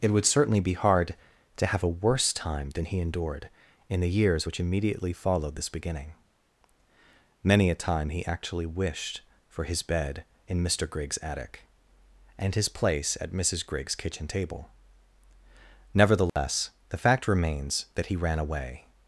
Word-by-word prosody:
It 110 -2 +4
would 105 -1 +4
certainly 140 -8 +6
be 90 -1 +1
hard 95 -1 +3 0.4
to - - +2
have - - -1
a 85 -1 0
worse 115 +8 +4
time 70 -3 -5
than 85 +3 -4
he 95 +3 -3
endured 85 -3 -4 0.4
in 95 -2 -1
the 90 - +1
years 90 -5 +3
which 85 - -5
immediately 90 0 -1
followed 85 -5 -1
this 80 - -4
beginning. 80 -2 -8 1.3
Many 100 -1 +7
a 85 - +1
time 80 -3 -2
he 90 +3 -5
actually 85 0 -4
wished 85 0 -4 0.3
for - - -7
his 85 -1 -1
bed 75 -4 -3 0.2
in 90 -1 -1
Mister 85 -1 +1
Griggs 75 -2 -4
attic, - - -9 0.7
and 95 +1 -2
his 105 -2 +3
place 75 -2 +1
at - - -8
Missus 90 -1 +1
Griggs' - - -4
kitchen 75 - -7
table. 95 +3 -5 1.2
Nevertheless, 100 -3 +4 0.2
the - - -5
fact 125 +2 +4
remains 80 -8 0
that - - -2
he 95 - -2
ran 85 -3 -1
away. 75 -5 -6
85 Hz, 155 wpm, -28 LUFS, 80-95 Hz, 1.3 s, Many